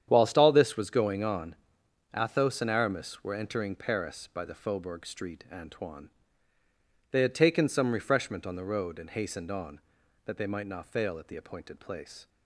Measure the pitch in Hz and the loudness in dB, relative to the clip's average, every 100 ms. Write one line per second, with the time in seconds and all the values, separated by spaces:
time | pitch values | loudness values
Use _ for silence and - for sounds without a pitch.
0 | _ 120 110 156 151 147 123 - 98 127 | _ 6 6 8 8 8 6 0 0 2
1 | 104 98 107 95 82 - _ _ _ _ | 2 0 -2 -4 -6 -14 _ _ _ _
2 | _ 110 113 - 135 - 117 110 113 90 | _ -4 -2 2 0 0 0 2 2 -2
3 | - - - 101 107 117 101 95 - 104 | -8 -12 -8 -6 -4 -4 -6 -6 -4 -4
4 | 80 - - 87 82 85 - 98 90 85 | -4 -10 -12 -10 -10 -8 -6 -6 -6 -12
5 | - - 90 80 - 90 80 - 90 71 | -14 -12 -12 -12 -16 -16 -16 -12 -12 -12
6 | 73 _ _ _ _ _ _ _ _ _ | -20 _ _ _ _ _ _ _ _ _
7 | _ 135 127 131 165 165 147 - 127 113 | _ 2 2 6 4 6 2 2 2 0
8 | - 135 - 95 95 90 92 104 87 82 | 2 0 2 -8 -8 -8 -4 -2 -4 -8
9 | 82 110 101 98 85 101 78 73 _ _ | -8 -6 -6 -6 -6 -6 -8 -14 _ _
10 | _ _ - 104 101 101 101 92 - 117 | _ _ -12 -6 -4 -4 -6 -10 -6 -2
11 | 104 82 78 80 - 90 - 71 - 87 | -2 -4 -10 -12 -10 -14 -12 -16 -10 -10
12 | 71 - - _ | -10 -18 -20 _